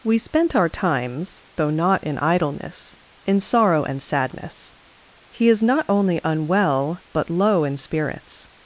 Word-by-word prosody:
We 225 0 +3
spent 315 +8 +1
our 170 -3 +4
times, 150 -1 -3
though 155 -2 +1
not 175 +5 +1
in 150 -2 -4
idleness, 160 -1 -2 0.3
in 195 0 +2
sorrow 195 -8 +4
and 135 0 -5
sadness. 135 -3 -3 0.5
He 230 -1 +2
is 225 -1 +4
not 265 +7 +3
only 195 -5 +2
unwell 160 -1 0
but 155 +1 -2
low 185 -2 +3
in 140 0 -3
spirits. 150 +2 -5
170 Hz, 145 wpm, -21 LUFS, 150-200 Hz, 0.5 s, our